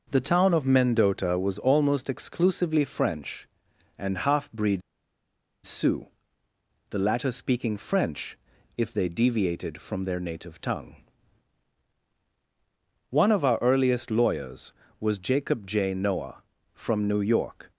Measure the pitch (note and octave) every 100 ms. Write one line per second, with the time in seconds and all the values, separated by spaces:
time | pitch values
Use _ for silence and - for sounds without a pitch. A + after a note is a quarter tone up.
0 | _ C3+ C3 F3+ F#3+ E3+ C3 C3 B2+ A2+
1 | G2+ F#2+ F2+ F2+ G2 F#2+ B2+ D3 C#3+ C#3+
2 | - B2+ - - F3+ - E3 D#3 C#3+ -
3 | B2 D#2 - - - _ _ _ _ -
4 | G2 F#2+ C#3+ D3 - A2 G#2+ F#2+ - _
5 | _ _ _ _ _ _ - - D3 F2+
6 | - _ _ _ _ _ _ _ _ G2+
7 | G2+ A#2+ C#3 A#2 - B2 A#2 G#2 - G3
8 | G#2+ D2 - - _ _ _ - A2+ G#2
9 | F2+ F2 B2 A#2 F#2+ E2+ E2+ D2+ - G2
10 | F#2+ F2+ F2+ E2 E2+ - B2+ E2+ B1+ -
11 | _ _ _ _ _ _ _ _ _ _
12 | _ _ _ _ _ _ _ _ _ _
13 | _ C3+ G#3 G#3 C#3 A#2 B2 C3+ C3 B2
14 | - A2 A#2 D#2+ C2 C2+ - _ _ _
15 | G#2+ G2+ F#2+ C3+ C#3+ C3 F#2+ G#2 G2 F#2
16 | G2+ F2+ C2+ - _ _ _ - - G#2+
17 | G#2 G#2 G2+ A2 C2 - -